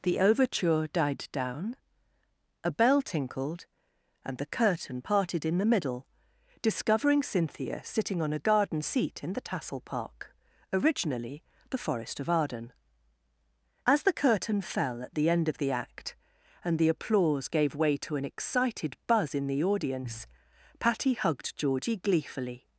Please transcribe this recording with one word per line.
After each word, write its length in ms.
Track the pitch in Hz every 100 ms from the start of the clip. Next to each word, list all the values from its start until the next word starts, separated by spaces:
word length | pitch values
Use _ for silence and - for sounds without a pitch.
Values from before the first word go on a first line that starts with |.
The 160 | 180 175
overture 680 | 190 226 262 - 170 156 156
died 400 | 175 147 139 -
down; 460 | 139 127 127 208 254 _ _ _ _ _ _ _ _
a 80 | 175
bell 320 | 151 240 285
tinkled, 640 | - 156 127 - 135 170 - _ _ _ _ _
and 140 | - 123
the 100 | 143
curtain 540 | - 226 180 - 127
parted 420 | - 208 180 170
in 140 | 160 175
the 120 | 214
middle, 380 | 226 135 123 - _ _ _ _ _
discovering 600 | 226 - - 220 285 285
Cynthia 600 | - 180 165 - 131 -
sitting 380 | - - - 180
on 100 | 156
a 140 | 151 -
garden 360 | 214 202 156
seat 420 | - - 139 -
in 100 | 147
the 100 | 208
tassel 380 | - 147 - 135
park 520 | - 131 110 _ - _ _ _ _
(originally 720 | 190 269 - 160 123 120 143 _ _ _
the 120 | 262
Forest 400 | - 123 117 -
of 80 | 139
Arden). 420 | 170 147 117 117 _ _ _ _ _ _ _ _ _ _ _ -
As 180 | 294
the 140 | - -
curtain 440 | 277 208 - 208
fell 400 | - - 139 120
at 140 | 123 -
the 120 | 156
end 220 | 170 156
of 80 | -
the 140 | 135
act, 440 | 123 117 - - - _ _ _ _
and 160 | 180 160
the 120 | 160
applause 580 | 160 - 214 170 143 -
gave 320 | 156 147 143
way 160 | 156 147
to 180 | - 147
an 80 |
excited 720 | 139 - - 254 254 - 151 - -
buzz 300 | 220 147 143
in 120 | 139
the 140 | 139
audience, 640 | 180 202 143 131 123 113 - - _ _ - _
Patty 320 | 233 226 269
hugged 460 | 240 185 139 - -
Georgie 400 | 143 131 233 214
gleefully. 680 | 202 175 - - 123 123 _